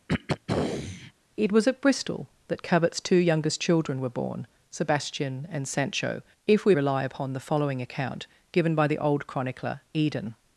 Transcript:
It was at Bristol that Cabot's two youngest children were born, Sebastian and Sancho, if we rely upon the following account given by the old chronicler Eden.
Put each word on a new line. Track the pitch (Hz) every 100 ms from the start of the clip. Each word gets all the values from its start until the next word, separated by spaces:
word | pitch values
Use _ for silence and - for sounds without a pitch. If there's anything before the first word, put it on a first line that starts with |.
| - - - - - - - - - 92 - _ _ -
It | 214
was | 220 220
at | 262
Bristol | 277 262 - - 135 _ -
that | 160
Cabot's | - 175 165 -
two | - 180
youngest | 175 156 151 -
children | - 165 156 131
were | 131
born, | 131 131 - 127 _ _
Sebastian | - 165 147 - - 139 131 147
and | 151 135
Sancho, | - 139 - 127 113 _ _ -
if | 208
we | 214
rely | 156 139 135
upon | 135 - 135
the | 131
following | - 151 147 131
account | 123 - 127 - - _ _
given | 180 165
by | 156 147
the | 151
old | 151 143 -
chronicler | 143 127 - 123 - _
Eden. | 156 151 135 110 110 _